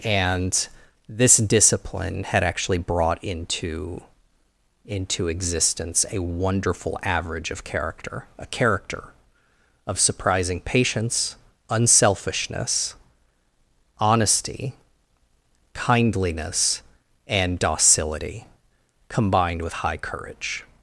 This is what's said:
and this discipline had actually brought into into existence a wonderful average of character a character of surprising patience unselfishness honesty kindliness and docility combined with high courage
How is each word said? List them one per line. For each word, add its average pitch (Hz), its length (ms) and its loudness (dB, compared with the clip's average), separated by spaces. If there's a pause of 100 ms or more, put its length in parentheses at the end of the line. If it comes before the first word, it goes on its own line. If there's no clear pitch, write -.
and 92 640 0 (400)
this 113 300 6
discipline 95 880 2
had 98 180 0
actually 87 360 0
brought 85 440 0
into 85 800 -6 (800)
into 95 440 -4
existence 85 840 -2
a 101 80 -4
wonderful 92 840 -2
average 85 480 -4
of - 120 -10
character - 640 -8 (140)
a - 80 -14
character - 680 -2 (720)
of 95 140 -4
surprising 92 600 2
patience - 760 0 (340)
unselfishness - 1300 2 (1040)
honesty 110 760 2 (1000)
kindliness 95 1080 0 (460)
and 92 340 0
docility 78 840 2 (640)
combined 90 520 2
with 82 120 -6
high 80 240 -4
courage - 680 -10 (180)